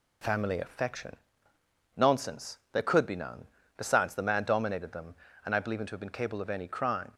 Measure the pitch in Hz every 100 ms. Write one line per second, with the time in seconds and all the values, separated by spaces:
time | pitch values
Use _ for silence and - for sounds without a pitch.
0 | _ _ - 107 101 90 - - 127 -
1 | - - _ _ _ _ _ _ _ -
2 | 131 131 - - - - _ 110 - 170
3 | 113 92 69 60 - _ _ - - 120
4 | 92 - 98 104 104 110 110 92 85 85
5 | 82 - - - - 104 110 110 104 98
6 | 98 - 120 107 98 98 90 - 131 104
7 | -